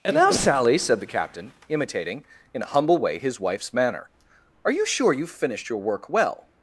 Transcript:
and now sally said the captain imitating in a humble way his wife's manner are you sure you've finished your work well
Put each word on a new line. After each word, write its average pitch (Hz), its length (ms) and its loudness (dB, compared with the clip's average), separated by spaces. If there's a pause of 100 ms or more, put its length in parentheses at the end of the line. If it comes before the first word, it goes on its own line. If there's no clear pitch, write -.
and 202 120 -2
now 359 160 6
sally 135 460 4
said 120 220 2
the 98 60 -10
captain 90 480 -8 (160)
imitating 131 560 -6 (280)
in 123 80 -6
a - 60 -8
humble 151 300 4
way 85 220 -2
his 127 220 -4
wife's 92 340 -4
manner 120 360 -2 (560)
are - 60 2
you 392 140 0
sure 233 280 2
you've 151 180 -4
finished 127 380 -6
your 113 100 -2
work 101 300 -4
well 151 400 -2 (140)